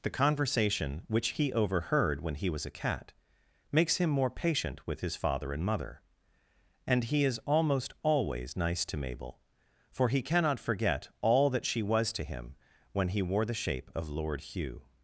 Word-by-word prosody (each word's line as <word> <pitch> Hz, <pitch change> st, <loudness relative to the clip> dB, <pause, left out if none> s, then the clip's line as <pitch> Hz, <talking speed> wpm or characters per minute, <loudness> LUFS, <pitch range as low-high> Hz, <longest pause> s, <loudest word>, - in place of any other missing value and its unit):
The -, -, 0 dB
conversation 115 Hz, -, +1 dB
which 115 Hz, +1 st, +2 dB
he 145 Hz, -4 st, 0 dB
overheard 90 Hz, -9 st, +1 dB
when 80 Hz, -4 st, -3 dB
he 90 Hz, +4 st, -1 dB
was 75 Hz, -2 st, -3 dB
a -, -, -6 dB
cat -, -, -4 dB, 0.6 s
makes 160 Hz, +3 st, +5 dB
him 175 Hz, -3 st, +2 dB
more 135 Hz, -3 st, +2 dB
patient 160 Hz, +4 st, -1 dB
with -, -, -4 dB
his -, -, -2 dB
father 70 Hz, 0 st, -2 dB
and 75 Hz, +5 st, -3 dB
mother. 110 Hz, +1 st, -3 dB, 0.8 s
And 125 Hz, -2 st, +3 dB
he 145 Hz, +4 st, +2 dB
is 130 Hz, -4 st, +1 dB
almost 145 Hz, -3 st, +1 dB
always 105 Hz, -, 0 dB
nice 85 Hz, -1 st, 0 dB
to -, -, -5 dB
Mabel, 65 Hz, -4 st, -7 dB, 0.5 s
for 130 Hz, -1 st, +2 dB
he 135 Hz, +2 st, +1 dB
cannot 155 Hz, -1 st, +2 dB
forget 115 Hz, -5 st, -1 dB
all 130 Hz, +6 st, +6 dB
that 125 Hz, -2 st, -1 dB
she 115 Hz, -, +1 dB
was 110 Hz, +2 st, +2 dB
to 110 Hz, -, -3 dB
him -, -, -9 dB, 0.4 s
when 95 Hz, -2 st, 0 dB
he 100 Hz, +1 st, 0 dB
wore 100 Hz, +4 st, +1 dB
the 120 Hz, -, -3 dB
shape 70 Hz, -, -3 dB
of 80 Hz, -2 st, -5 dB
Lord 75 Hz, -1 st, -3 dB
Hugh. -, -, -7 dB
110 Hz, 180 wpm, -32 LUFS, 80-135 Hz, 0.8 s, all